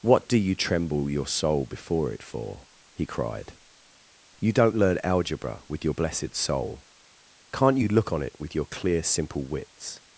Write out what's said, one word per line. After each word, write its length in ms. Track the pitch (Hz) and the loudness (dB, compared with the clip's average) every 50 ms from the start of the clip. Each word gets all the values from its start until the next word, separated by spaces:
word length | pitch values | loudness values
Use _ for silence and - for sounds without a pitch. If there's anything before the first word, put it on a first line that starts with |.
"What 260 | - 117 127 - - | 8 6 6 6 6
do 100 | - 127 | 2 2
you 180 | 113 98 92 95 | 2 4 2 0
tremble 540 | - - - 95 85 85 78 73 73 71 71 | 0 0 0 0 0 0 0 -2 -2 0 0
your 180 | 71 71 69 | -2 -2 -2
soul 380 | - - - - 78 78 71 65 | -4 -4 -2 0 2 2 0 0
before 460 | 58 - - - - 82 82 76 62 | -4 -8 -14 -4 -2 0 0 0 -2
it 120 | 53 - - | -4 -8 -12
for?" 440 | - - 60 55 50 50 - - _ - - - - - | -10 -10 -8 -8 -8 -10 -14 -16 _ -20 -20 -20 -18 -6
he 120 | - 78 | -6 -6
cried. 480 | - - - 62 57 53 50 50 - - - - - - - _ - _ _ _ _ _ _ _ _ - - | -4 -2 -4 -4 -4 -4 -8 -10 -14 -18 -20 -20 -20 -20 -20 _ -20 _ _ _ _ _ _ _ _ -8 0
"You 120 | - 110 | 0 2
don't 240 | 107 131 117 113 107 | 4 6 4 4 6
learn 240 | 110 101 95 90 - - | 4 4 4 4 2 0
algebra 580 | 90 92 90 85 - 80 - - 62 55 - - | 2 2 2 0 0 -4 -6 -6 -8 -8 -10 -8
with 180 | - 76 76 - | -8 -8 -2 -2
your 80 | 78 | -2
blessed 440 | 73 - 82 78 - - - - - | 0 0 -2 -2 -2 -6 -8 -6 -6
soul. 500 | - - - 73 67 62 52 57 - - _ _ _ _ _ _ _ _ _ - _ _ _ | -6 -2 -2 -2 -2 -2 -4 -8 -12 -16 _ _ _ _ _ _ _ _ _ -20 _ _ _
Can't 240 | - - 135 135 135 135 | 0 2 4 4 4 4
you 100 | 113 98 | 2 4
look 240 | 104 110 107 - | 4 2 2 2
on 100 | 90 76 | -2 -2
it 120 | 69 - - - | -2 -4 -6 -8
with 160 | 76 80 - | -10 -4 -4
your 120 | 80 73 | -4 -4
clear 360 | - - - - 92 87 82 | -4 -8 -2 0 0 0 2
simple 400 | 78 - - - 78 76 - 73 | 0 0 -2 -2 -2 -4 -4 -6
wits?" 580 | 67 65 76 69 - _ _ - - - - - - _ _ | -6 -4 -6 -8 -8 _ _ -16 -14 -14 -14 -16 -20 _ _